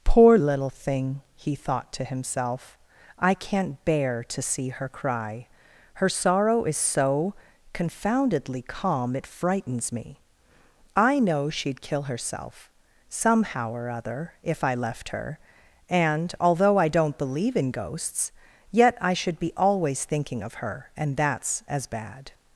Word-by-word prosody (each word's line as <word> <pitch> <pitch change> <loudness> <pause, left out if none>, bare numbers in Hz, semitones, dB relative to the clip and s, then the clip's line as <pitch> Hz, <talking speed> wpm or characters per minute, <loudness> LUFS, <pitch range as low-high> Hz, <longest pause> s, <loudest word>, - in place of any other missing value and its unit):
Poor 230 -1 +10
little 140 -8 +2
thing!" 135 0 -4
he 150 -2 -4
thought 135 -3 -4
to - - -5
himself," 130 - -5 0.4
I 185 +2 +4
can't 190 -9 -4
bear 135 -7 +1
to 130 +3 -6
see 130 0 -1
her 130 +1 -7
cry. 115 -2 -5 0.5
Her 190 - +2
sorrow 205 +6 +3
is 155 -1 -1
so 150 +7 +2 0.4
confoundedly 175 - -1
calm 130 -2 -2
it 135 - -6
frightens 175 -11 -2
me. 120 -2 -9 0.8
I 245 +8 +6
know 155 - +2
she'd 140 -4 -4
kill 145 -2 -3
herself 120 -4 -7 0.4
somehow 200 - +2
or 120 0 -6
other 120 +7 -7
if 165 -3 -4
I 130 -2 +3
left 120 -1 -5
her, 145 - -7 0.5
and, 170 0 +2
although 195 +4 +5
I 165 - +5
don't 155 -3 +1
believe 150 - -1
in 135 - +1
ghosts, 160 +6 -3 0.4
yet 240 +3 +7
I 180 -4 +2
should 180 -2 -2
be 165 0 -4
always 180 -8 +2
thinking 145 -6 -4
of - - -10
her, - - -8
and 145 -3 -2
that's 145 -1 0
as 145 -3 -3
bad. 115 +4 -11
145 Hz, 145 wpm, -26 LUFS, 130-180 Hz, 0.8 s, Poor